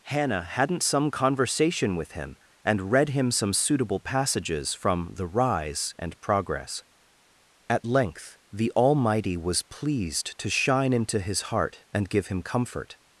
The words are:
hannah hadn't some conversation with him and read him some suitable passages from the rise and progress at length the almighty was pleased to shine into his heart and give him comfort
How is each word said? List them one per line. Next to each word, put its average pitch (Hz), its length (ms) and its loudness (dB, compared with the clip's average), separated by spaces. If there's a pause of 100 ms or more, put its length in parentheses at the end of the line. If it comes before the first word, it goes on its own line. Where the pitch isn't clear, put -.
hannah 131 400 0
hadn't 139 400 0
some 147 280 2
conversation 131 840 2
with 80 160 -4
him 69 260 -10 (260)
and 98 280 0
read 139 180 6
him 131 220 2
some 101 220 0
suitable 107 460 2
passages 90 760 -2
from 87 420 0
the 92 120 -6
rise 87 720 -2
and 85 240 -8
progress 80 640 -2 (880)
at 117 160 0
length 117 520 -2 (140)
the 104 240 0
almighty 110 600 4
was 87 260 0
pleased 123 720 -4
to - 120 -6
shine 131 440 2
into 113 260 0
his 92 240 -2
heart - 500 -4
and 101 160 0
give 101 180 0
him 90 160 -4
comfort - 540 -4 (220)